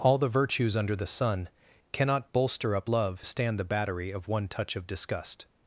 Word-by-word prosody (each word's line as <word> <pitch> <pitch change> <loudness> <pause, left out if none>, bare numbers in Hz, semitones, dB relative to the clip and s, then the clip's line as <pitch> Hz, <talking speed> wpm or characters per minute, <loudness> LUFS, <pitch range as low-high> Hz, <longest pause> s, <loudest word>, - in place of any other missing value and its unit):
All 130 +1 +7
the 140 0 +2
virtues 125 -3 +2
under 105 -1 0
the 105 +1 -4
sun 100 -9 +1 0.4
cannot 135 -2 +1
bolster 125 -4 +2
up 100 +4 -3
love 105 -5 0
stand 115 -4 +1
the 100 - -2
battery 95 -2 -2
of 95 -2 -9
one 105 -2 -2
touch 110 +1 -3
of 95 - -7
disgust. - - -2
110 Hz, 190 wpm, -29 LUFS, 100-125 Hz, 0.4 s, All